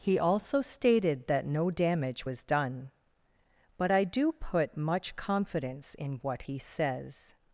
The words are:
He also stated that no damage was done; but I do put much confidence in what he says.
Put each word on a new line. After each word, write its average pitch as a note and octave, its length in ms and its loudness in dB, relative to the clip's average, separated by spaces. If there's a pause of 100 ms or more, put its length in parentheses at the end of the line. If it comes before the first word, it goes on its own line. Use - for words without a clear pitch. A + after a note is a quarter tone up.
He F#3+ 140 4
also G#3 440 2
stated F#3+ 640 2
that C#3 180 2
no D#3 240 0
damage E3 560 0
was C3 220 -8
done; C3 480 -2 (840)
but F#3 140 0
I G3 140 6
do C4 260 2
put - 460 0
much D#3+ 400 -2
confidence D3 800 -2
in C#3 260 -6
what C3 220 -4
he C3+ 180 -8
says. C3+ 760 -4 (200)